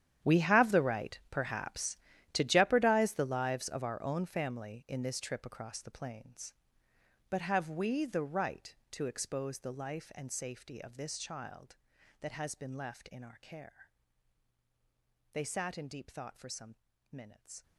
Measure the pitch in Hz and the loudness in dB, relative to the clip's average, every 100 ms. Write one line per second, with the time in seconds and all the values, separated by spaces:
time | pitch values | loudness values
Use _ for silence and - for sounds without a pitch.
0 | _ _ 147 170 165 208 233 196 131 110 | _ _ 6 6 8 8 8 6 6 0
1 | - - - - 123 107 - - - - | -4 -10 -6 -4 -2 -2 -4 -6 -6 -8
2 | - - _ - 131 175 196 247 226 220 | -18 -20 _ 0 6 8 8 8 8 6
3 | 220 - 131 127 127 127 - 123 123 113 | 6 2 0 2 0 0 -2 -2 -2 -2
4 | 139 156 180 180 143 120 107 113 - 131 | -2 -2 -2 -2 -2 -4 -8 -12 -6 -2
5 | 127 131 - 123 123 - 113 - - - | -2 -4 -4 -6 -6 -10 -10 -10 -14 -10
6 | 131 110 120 120 - _ _ _ _ _ | -10 -10 -16 -14 -16 _ _ _ _ _
7 | _ _ _ 190 175 196 160 156 208 269 | _ _ _ -4 2 2 2 -2 0 0
8 | 294 180 143 180 160 - - - _ - | 0 0 0 0 -2 -4 -14 -20 _ -4
9 | 135 - - 139 135 131 131 131 135 160 | -4 -2 -4 -2 -4 -6 -8 -6 -6 -8
10 | - - 135 - 131 123 - 127 123 123 | -8 -12 -8 -6 -6 -10 -12 -12 -10 -8
11 | 156 - - 156 117 - 131 - _ _ | -6 -6 -6 -8 -8 -12 -18 -20 _ _
12 | - _ 151 151 151 - 135 131 131 113 | -20 _ -8 -4 -6 -6 -8 -6 -8 -10
13 | - 127 120 117 - 160 139 - - _ | -16 -14 -16 -18 -16 -14 -14 -20 -20 _
14 | _ _ _ _ _ _ _ _ _ _ | _ _ _ _ _ _ _ _ _ _
15 | _ _ _ 151 147 196 180 175 143 143 | _ _ _ -6 -4 -4 -4 -6 -8 -10
16 | - - 120 - 127 - 110 110 _ _ | -10 -10 -10 -12 -12 -12 -12 -20 _ _
17 | _ 143 107 - - - _ | _ -14 -14 -18 -18 -18 _